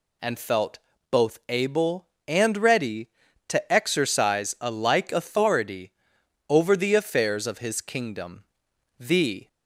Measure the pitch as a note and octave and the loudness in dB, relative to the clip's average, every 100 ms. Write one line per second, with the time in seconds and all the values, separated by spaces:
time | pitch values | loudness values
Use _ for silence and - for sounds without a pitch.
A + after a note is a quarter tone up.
0 | _ _ A#2+ A#2+ - A2+ G#2+ - _ _ | _ _ -8 -8 -2 0 0 -6 _ _
1 | _ B2+ A2+ - - B2 C3+ D3 E3 F3+ | _ 2 2 -2 -6 -2 -2 0 -2 -4
2 | _ _ - E3 A3 G#3 A3+ A3+ C3 A2 | _ _ -2 2 2 2 2 2 0 -6
3 | A#2 _ _ _ - - - G3+ - - | -12 _ _ _ -2 -2 2 0 2 -2
4 | C3+ - G#2 G2+ G2+ - A#2+ A2 A#2 D#3+ | 0 0 0 0 -4 -6 -6 -2 0 0
5 | F#3+ E3+ - G#3 G#3+ D#3 G#2 F#2+ F#2 _ | 0 -6 -2 0 2 0 -2 -10 -14 _
6 | _ _ _ _ _ D3+ E3+ G3 G3+ G#3 | _ _ _ _ _ 4 4 2 4 2
7 | G#3 C3 A2 G#2 A2 G2+ A#2+ A2 - C3+ | 2 0 0 -2 -6 -6 -8 -8 -8 -8
8 | A#2+ G2 F2 F#2+ _ _ _ _ _ _ | -8 -10 -12 -14 _ _ _ _ _ _
9 | A#2+ F3+ C#3 F#2+ - _ | 0 2 2 -2 -12 _